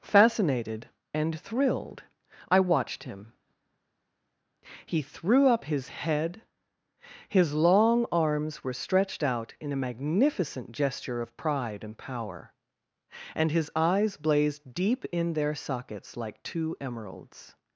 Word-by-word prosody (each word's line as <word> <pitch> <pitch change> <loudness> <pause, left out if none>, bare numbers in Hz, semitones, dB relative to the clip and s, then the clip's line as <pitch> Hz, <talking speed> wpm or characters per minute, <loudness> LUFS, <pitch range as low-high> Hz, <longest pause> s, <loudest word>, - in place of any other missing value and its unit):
Fascinated 140 - +4 0.2
and 155 +1 -1
thrilled 245 - -1 0.5
I 185 - +7
watched 175 - +1
him. 100 +3 -12 1.5
He 160 -2 0
threw 240 - +4
up 235 -2 +3
his 145 -4 -3
head, 165 +6 -2 0.9
his 175 -7 +3
long 210 +9 +5
arms 155 -2 0
were 130 -1 -3
stretched 190 +7 0
out 120 -5 -1
in 145 -2 -5
a 140 - -2
magnificent 140 - 0
gesture 125 -2 -2
of 120 0 -8
pride 130 -10 -2
and 110 0 -10
power, 115 -9 -8 0.8
and 160 0 +2
his 160 -1 0
eyes 190 +6 +2
blazed 150 -3 +1
deep 205 - 0
in 170 -1 -1
their 150 -1 0
sockets 125 -8 -7
like 115 -3 -7
two 165 -1 -3
emeralds. 115 -7 -10
150 Hz, 120 wpm, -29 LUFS, 125-180 Hz, 1.5 s, I